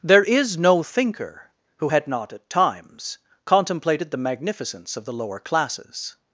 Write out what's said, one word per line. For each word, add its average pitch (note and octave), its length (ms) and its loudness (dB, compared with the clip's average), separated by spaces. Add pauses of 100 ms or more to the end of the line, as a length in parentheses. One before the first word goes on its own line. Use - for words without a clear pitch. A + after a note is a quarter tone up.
There F#3+ 200 8
is A#3 340 2
no F3 240 6
thinker E3 720 -4 (280)
who D3+ 100 -2
had D3 200 2
not A#2+ 240 -6
at - 200 -18
times - 680 -4 (260)
contemplated E3+ 640 0
the C3 60 -4
magnificence B2+ 800 -8
of G#2+ 80 -12
the B2+ 80 -8
lower G#2+ 260 -8
classes. - 800 -6 (160)